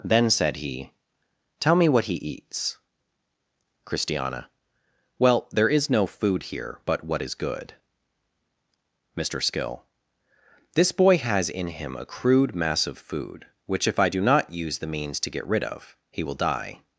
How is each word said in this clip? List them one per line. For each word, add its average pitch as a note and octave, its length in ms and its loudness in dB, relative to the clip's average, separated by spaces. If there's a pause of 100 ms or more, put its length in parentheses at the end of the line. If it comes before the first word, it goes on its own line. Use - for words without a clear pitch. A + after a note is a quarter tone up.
Then A2+ 260 4
said D#2+ 280 2
he: C2+ 320 -8 (680)
Tell D#3+ 160 4
me F3 120 4
what B2 180 4
he G2+ 100 -2
eats. - 640 -8 (1080)
Christiana: C2 600 -4 (720)
Well, B2+ 320 4
there G#2+ 180 2
is C#3+ 200 2
no A2 180 4
food F#2+ 360 0
here A#1+ 420 -10
but - 180 0
what D#2 180 -2
is C2+ 140 -6
good. - 380 -6 (1400)
Mister D#2 240 -4
Skill: A#1+ 440 -4 (920)
This F3+ 180 2
boy F#3 260 6
has G#2+ 320 0
in F2+ 180 -6
him D#2 280 -8
a A#1+ 100 -8
crude C3 500 2
mass D#2+ 320 0
of C2+ 100 -8
food, C#2 480 -8 (220)
which F#2+ 200 0
if G#2 120 0
I F#2+ 100 4
do F#2 120 0
not B2+ 300 2
use E2 280 -4
the D#2+ 140 -6
means D2 260 -4
to - 100 -4
get - 180 -6
rid G#2+ 160 0
of, - 320 -10 (140)
he - 140 -6
will C#2+ 140 -4
die. C#2 440 -2 (180)